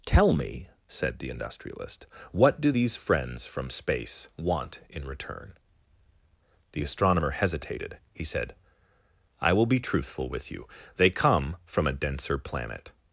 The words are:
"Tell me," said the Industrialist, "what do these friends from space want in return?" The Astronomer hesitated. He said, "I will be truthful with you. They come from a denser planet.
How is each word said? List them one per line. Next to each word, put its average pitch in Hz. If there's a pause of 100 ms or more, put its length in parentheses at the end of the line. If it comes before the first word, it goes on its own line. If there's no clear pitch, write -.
"Tell 185
me," 62 (200)
said -
the 65
Industrialist, - (240)
"what 135
do 147
these 120
friends 62
from 65
space -
want 82
in 71
return?" - (1160)
The 76
Astronomer 82
hesitated. - (140)
He 76
said, - (840)
"I 85
will 107
be 123
truthful 65
with 62
you. - (300)
They 92
come 87
from 82
a 69
denser 69
planet. 57 (220)